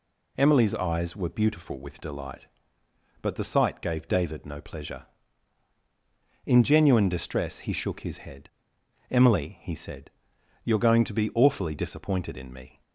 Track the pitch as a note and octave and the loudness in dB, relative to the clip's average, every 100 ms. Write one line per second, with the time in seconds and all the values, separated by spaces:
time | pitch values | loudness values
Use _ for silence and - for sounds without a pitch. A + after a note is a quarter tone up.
0 | _ _ _ - D3 C#3+ A2 G#2 F2 E2+ | _ _ _ 0 4 4 2 0 -2 -2
1 | E2+ G#2 E2+ F#2 G#2+ F2+ - C2+ C#2 - | -4 -4 -6 0 0 0 -10 -10 -10 -10
2 | D#2+ C#2 C2+ - - _ _ _ _ _ | -10 -8 -10 -12 -20 _ _ _ _ _
3 | _ _ G#2 F#2+ G2+ C#3 A2+ - F2 D#2+ | _ _ -6 -4 -2 0 0 -2 -4 -4
4 | - F#2+ E2+ D#2 D2 C#2+ - D#2 D2 C2 | 0 0 0 -6 -10 -12 -10 -12 -10 -12
5 | - _ _ _ _ _ _ _ _ _ | -14 _ _ _ _ _ _ _ _ _
6 | _ _ _ _ - B2 A#2 D#3 D3+ A#2 | _ _ _ _ 2 4 6 6 6 6
7 | G2 E2+ - A2 E2 - - F#2 G#2 - | 4 0 -2 -2 -4 -6 -6 -4 -4 -6
8 | F2 D#2 - C#2 - _ _ _ _ _ | -8 -8 -12 -16 -20 _ _ _ _ _
9 | _ B2 B2+ F#2+ D#2 - - D#2 - C#2 | _ 4 6 4 -2 -10 -8 -8 -8 -14
10 | C#2 _ _ _ _ _ - G#2+ A#2 A2+ | -16 _ _ _ _ _ -2 2 4 4
11 | A#2 G#2+ G#2+ A#2 C3+ - F2 D#2 F#2 - | 2 0 -2 4 2 2 -6 -2 -4 -6
12 | - F#2 - - C2 B1+ C2 _ _ | -2 -2 -2 -10 -12 -14 -16 _ _